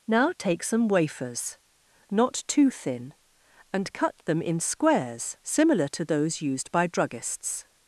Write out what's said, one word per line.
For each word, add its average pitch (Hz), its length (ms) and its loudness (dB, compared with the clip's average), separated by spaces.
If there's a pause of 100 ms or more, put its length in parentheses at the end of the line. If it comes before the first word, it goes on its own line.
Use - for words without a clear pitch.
Now 240 300 4
take 170 260 -2
some 226 240 0
wafers, 147 680 -2 (540)
not 226 360 0
too 277 240 4
thin 127 420 -8 (600)
and 190 200 -2
cut - 320 -2
them 165 160 0
in 165 180 -2
squares 160 840 0
similar 262 460 4
to - 160 -4
those 156 360 0
used 135 300 -4
by 175 160 2
druggists. - 800 -4 (220)